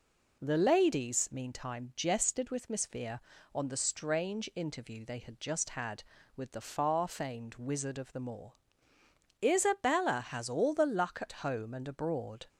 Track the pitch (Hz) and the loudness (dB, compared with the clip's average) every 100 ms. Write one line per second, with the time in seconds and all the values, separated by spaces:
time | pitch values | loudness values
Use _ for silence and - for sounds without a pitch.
0 | _ _ _ _ 139 156 208 349 359 151 | _ _ _ _ 0 4 6 6 6 2
1 | 120 123 - 135 127 123 131 120 123 - | 0 -2 -2 -4 -6 -6 -6 -6 -6 -2
2 | 165 214 - - 254 254 - 214 - - | 2 4 2 0 -2 -4 -4 -4 -4 -4
3 | 117 117 - - - - 139 135 - - | -6 -6 -10 -20 -8 -4 -2 0 -2 -2
4 | 151 156 185 214 214 - 160 139 113 110 | 0 2 2 -4 -4 -4 -4 -4 -10 -10
5 | 110 120 - 113 - 160 - - 117 104 | -8 -8 -8 -8 -4 -2 -2 -4 -6 -8
6 | - - - - 131 110 - - 151 160 | -14 -20 -16 -10 -8 -8 -6 0 4 4
7 | 175 - 139 117 113 117 120 143 139 135 | 0 -4 -6 -6 -10 -8 -4 -2 -2 -6
8 | 127 131 123 107 104 _ _ _ _ _ | -8 -6 -6 -8 -14 _ _ _ _ _
9 | _ _ _ _ 240 370 403 392 247 330 | _ _ _ _ 4 6 4 4 4 4
10 | 359 123 120 123 117 127 262 311 277 190 | 4 0 -2 -6 -2 2 4 4 4 4
11 | 180 - - - 147 120 110 127 135 139 | 0 -2 -10 -4 -2 -2 -4 -6 -6 -4
12 | 156 151 107 110 - | 0 0 -4 -10 -14